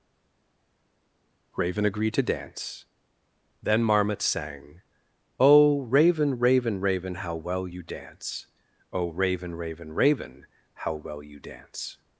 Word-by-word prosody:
Raven 90 +4 -1
agreed 110 +1 0
to - - +3
dance. - - -6 0.7
Then 110 +2 +2
Marmot 105 -2 +2
sang, 75 +2 -3 0.6
"Oh, 145 +1 +7
Raven, 145 +1 +3
Raven, 120 -5 +2
Raven, 95 -2 -1
how 85 -3 -5
well 90 +3 -4
you 90 0 -10
dance! 85 - -9 0.5
Oh, 90 -2 -2
Raven, 90 -1 -2
Raven, 80 -1 -8
Raven, 145 - 0 0.3
how 80 - -4
well 75 -1 -9
you 75 -1 -16
dance!" - - -10
95 Hz, 115 wpm, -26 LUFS, 85-120 Hz, 0.7 s, Oh